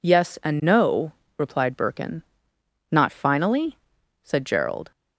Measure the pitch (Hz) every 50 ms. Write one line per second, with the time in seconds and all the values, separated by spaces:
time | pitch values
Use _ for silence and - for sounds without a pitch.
0 | - 170 175 175 175 - - - - 156 151 147 156 165 202 233 202 - 76 104
1 | 156 156 _ _ _ _ _ - 147 - - 139 131 127 131 - - 104 - -
2 | - - 160 165 - _ _ _ _ _ _ _ _ _ _ _ _ _ 165 151
3 | 143 - - - - 143 143 143 165 202 240 285 320 320 - _ _ _ _ _
4 | _ _ _ _ _ - - 143 135 - 107 85 65 - - - - - _ _
5 | _ _ _